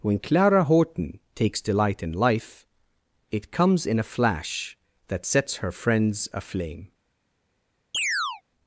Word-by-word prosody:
When 105 Hz, -1 st, +1 dB
Clara 190 Hz, -, +5 dB
Horton 160 Hz, -, +1 dB, 0.2 s
takes 110 Hz, -2 st, -1 dB
delight 105 Hz, -1 st, 0 dB
in 85 Hz, -, -5 dB
life, 115 Hz, +5 st, 0 dB, 0.6 s
it 105 Hz, -1 st, -6 dB
comes 180 Hz, -1 st, +3 dB
in 110 Hz, -, +1 dB
a 110 Hz, -, -4 dB
flash 115 Hz, -10 st, -2 dB, 0.3 s
that -, -, -5 dB
sets 140 Hz, 0 st, +1 dB
her -, -, -5 dB
friends 110 Hz, -2 st, 0 dB
aflame. 90 Hz, -2 st, -8 dB
110 Hz, 120 wpm, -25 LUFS, 100-150 Hz, 0.6 s, Clara